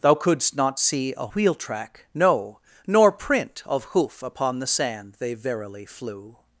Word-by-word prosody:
Thou 145 +1 +7
couldst 160 0 +1
not 135 -1 0
see 130 -2 +2
a - - -7
wheel 205 -3 +2
track, 110 -7 -10
no, 130 - +2 0.3
nor 210 +1 +7
print 255 +6 -2
Of 135 -1 -3
hoof - - -1
upon 130 0 -3
the 130 +1 -7
sand 105 -6 -1
they 120 -1 -5
verily 105 -4 -8
flew. 105 0 -13
130 Hz, 165 wpm, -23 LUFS, 110-155 Hz, 0.3 s, Thou